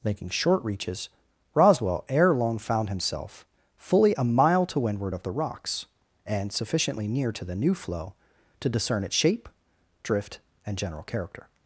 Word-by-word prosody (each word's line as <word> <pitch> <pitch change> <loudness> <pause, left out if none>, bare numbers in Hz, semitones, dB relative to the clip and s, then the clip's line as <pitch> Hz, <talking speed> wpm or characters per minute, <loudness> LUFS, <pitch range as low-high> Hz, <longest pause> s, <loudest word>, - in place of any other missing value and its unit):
Making 100 -4 -4
short 175 - +2
reaches, 100 -4 -5 0.4
Roswell 90 -2 +5
ere 170 +7 +6
long 115 -4 0
found 110 -1 -2
himself 95 -3 -4 0.3
fully 210 +3 +4
a 135 - 0
mile 145 +10 +5
to 155 - -2
windward 100 -6 -2
of 90 - -8
the - - -5
rocks, - - -4 0.4
and 100 -1 -3
sufficiently 115 -2 -1
near 120 0 -1
to 105 -4 -9
the 90 0 -7
new 165 - +2
floe 85 - -8 0.5
to - - -1
discern 105 -3 -1
its - - -3
shape, 190 +10 +2 0.5
drift, 100 -3 -3 0.3
and 105 -2 -6
general 90 -6 -6
character. - - -8
110 Hz, 160 wpm, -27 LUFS, 100-140 Hz, 0.5 s, ere